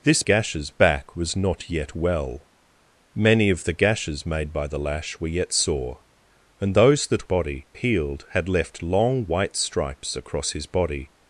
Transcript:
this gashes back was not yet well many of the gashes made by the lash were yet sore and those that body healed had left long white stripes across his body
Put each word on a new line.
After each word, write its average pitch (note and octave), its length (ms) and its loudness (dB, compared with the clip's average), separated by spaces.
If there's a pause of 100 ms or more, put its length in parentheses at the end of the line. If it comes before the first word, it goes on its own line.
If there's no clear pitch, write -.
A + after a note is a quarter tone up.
this D#3 220 2
gashes G2 520 -2
back D#2 460 2
was E2+ 200 -4
not F#2+ 360 -2
yet D2+ 240 -4
well D#2+ 520 -2 (680)
many A2 340 6
of F2+ 140 2
the F2 100 -2
gashes E2 520 0
made D#2 280 -4
by D2 140 -4
the D2 100 -6
lash D2 420 -6
were E2 80 -4
yet E2+ 260 -2
sore C2 500 -2 (580)
and G2 140 0
those C3+ 320 6
that - 200 -2
body D2+ 480 -2
healed D2+ 600 -2
had F2 160 -2
left F2 360 -2
long A2 420 0
white E2+ 300 -2
stripes - 600 -4
across - 360 -6
his D2+ 160 -8
body D#2 440 -2 (180)